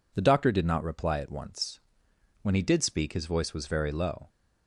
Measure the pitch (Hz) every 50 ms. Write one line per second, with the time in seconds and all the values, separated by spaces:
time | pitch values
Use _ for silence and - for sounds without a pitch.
0 | _ _ _ - 92 135 139 139 - 131 104 95 82 85 82 80 - 82 76 -
1 | - 82 78 73 69 - 71 78 82 - - - - - - - _ _ _ _
2 | _ _ _ _ _ _ _ _ _ 104 - 196 185 - 170 165 - - _ -
3 | 78 73 - 92 80 80 85 82 80 - - 80 73 - 82 78 76 73 73 78
4 | 90 87 - - - _ _ _ _ _ _ _ _